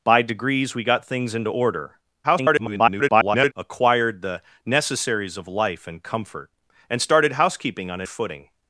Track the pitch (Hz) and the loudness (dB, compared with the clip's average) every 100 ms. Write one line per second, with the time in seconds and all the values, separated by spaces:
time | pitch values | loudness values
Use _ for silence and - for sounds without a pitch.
0 | - 117 117 104 127 135 135 123 107 123 | 6 4 4 -4 -2 -2 -2 -4 0 0
1 | - 131 120 113 107 123 123 85 71 _ | 0 -6 -4 -4 -4 0 0 -2 -10 _
2 | _ _ 147 165 135 151 110 101 113 98 | _ _ 2 4 4 2 0 -2 -2 0
3 | 139 107 101 110 139 92 90 - 120 120 | 2 4 4 2 2 -2 -12 2 2 4
4 | 117 98 95 90 _ _ - 139 - 131 | 0 -4 -8 -8 _ _ -2 0 0 -4
5 | - 107 98 90 90 95 107 85 - 82 | -2 -4 -4 -10 -8 -2 -2 -2 -12 -14
6 | - 113 104 76 71 _ _ _ _ 120 | -6 -6 -6 -14 -16 _ _ _ _ -4
7 | - 156 151 143 175 - 131 101 90 90 | 4 4 4 2 2 2 -6 -4 -8 -6
8 | 92 - 104 73 71 _ | -8 -6 -6 -6 -16 _